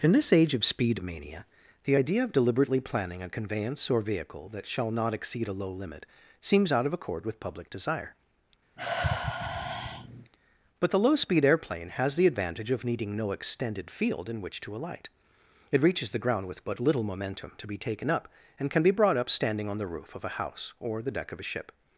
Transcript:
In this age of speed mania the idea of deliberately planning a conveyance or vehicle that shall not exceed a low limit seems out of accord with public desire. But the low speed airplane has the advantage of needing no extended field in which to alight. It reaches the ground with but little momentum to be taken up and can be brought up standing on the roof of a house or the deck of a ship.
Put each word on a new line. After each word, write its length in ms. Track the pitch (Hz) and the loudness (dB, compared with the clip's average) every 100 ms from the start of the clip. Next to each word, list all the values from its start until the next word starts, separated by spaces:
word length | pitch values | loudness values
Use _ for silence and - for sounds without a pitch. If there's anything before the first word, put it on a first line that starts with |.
In 100 | 156 | 6
this 200 | 247 - | 4 6
age 220 | 170 160 | 6 6
of 100 | 123 | 2
speed 380 | - - 120 104 | 0 2 0 0
mania 420 | 87 82 73 80 - _ _ _ | -4 -8 -10 -14 -16 _ _ _
the 120 | - | 2
idea 300 | 139 131 214 | 2 4 0
of 80 | 247 | 2
deliberately 480 | 143 120 117 139 131 | 4 4 4 4 2
planning 420 | 131 113 92 90 | 0 -2 -2 -6
a 80 | 90 | -6
conveyance 640 | - 104 107 107 143 - | -6 -4 -2 -2 -4 0
or 80 | 120 | 2
vehicle 480 | 104 98 80 - 90 | 2 -4 -4 -12 -10
that 120 | 104 | -10
shall 260 | - - 113 | -6 -2 0
not 220 | 113 113 | 0 0
exceed 360 | 107 - 120 107 | -2 -2 -2 -2
a 40 | |
low 200 | 95 95 | -2 -4
limit 320 | 92 95 76 - - - _ | -6 -8 -10 -18 -20 -20 _
seems 320 | - 202 190 | 4 4 6
out 160 | 127 135 | 4 2
of 60 | |
accord 320 | 175 - 82 | -2 -4 -4
with 160 | 110 - | -6 -6
public 280 | 92 80 82 | -8 -8 -12
desire. 460 | 98 - 156 80 _ _ _ _ _ _ - - 679 - - - - - - - - - - - - - _ _ _ _ _ | -6 -4 -4 -6 _ _ _ _ _ _ -10 -4 0 0 0 -2 -4 -6 -6 -6 -8 -10 -12 -16 -18 -20 _ _ _ _ _
But 100 | 170 | 2
the 80 | 95 | 4
low 160 | 170 | 4
speed 300 | 302 - 170 | 4 4 6
airplane 460 | 139 160 - 85 85 | 6 4 2 -8 -6
has 240 | - 135 | -2 0
the 100 | 143 | 4
advantage 460 | 180 113 90 82 110 | 4 4 -4 -4 -2
of 140 | 127 | -2
needing 300 | 120 117 104 | 0 -2 -2
no 180 | 104 107 | -2 -2
extended 580 | 95 - - 120 98 90 | -2 -4 -2 -4 -4 -8
field 400 | - 233 226 98 | -2 -2 0 -4
in 100 | 113 | -6
which 200 | 90 - | -6 -8
to 140 | - | -8
alight. 360 | 107 160 - - _ _ _ _ _ _ | -8 -8 -10 -14 _ _ _ _ _ _
It 120 | 135 | 4
reaches 260 | 160 180 113 | 4 2 -2
the 100 | 113 | -2
ground 280 | 123 107 95 | 0 -2 -4
with 180 | - | -8
but 160 | - 101 | -6 0
little 220 | 127 139 | 2 2
momentum 500 | 107 95 98 95 - - | 0 -2 -6 -6 -12 -14
to 80 | 104 | -10
be 100 | 101 | -6
taken 320 | - 107 127 | -4 -2 0
up 200 | 160 - _ _ _ | -2 -4 _ _ _
and 120 | 139 | 0
can 100 | 170 | 4
be 100 | 165 | 4
brought 280 | 196 202 135 | 6 4 4
up 100 | 123 | 2
standing 400 | - 120 107 104 | 2 2 0 -2
on 80 | 104 | -2
the 100 | 98 | -4
roof 280 | 80 - | -6 -8
of 100 | 98 | -10
a 140 | 92 - | -8 -6
house 340 | 80 - - - | -8 -8 -12 -8
or 220 | 120 110 | -6 -4
the 80 | 123 | -4
deck 220 | 95 - | -6 -6
of 60 | - | -8
a 80 | - | -6
ship. 240 | - - _ _ | -8 -10 _ _